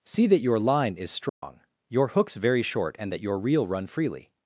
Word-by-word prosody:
See 225 +3 +2
that 190 -4 +6
your 120 -5 +2
line 130 -2 +2
is 90 -1 -4
strong, - - -6 0.3
your 130 +3 +1
hooks 205 +1 +1
very 120 +3 +2
short, - - -3
and 105 -3 -7
that - - -6
your 100 -1 -2
reel 130 +9 +1
run 95 +1 -4
freely. 155 +8 -5
120 Hz, 215 wpm, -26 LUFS, 100-150 Hz, 0.3 s, that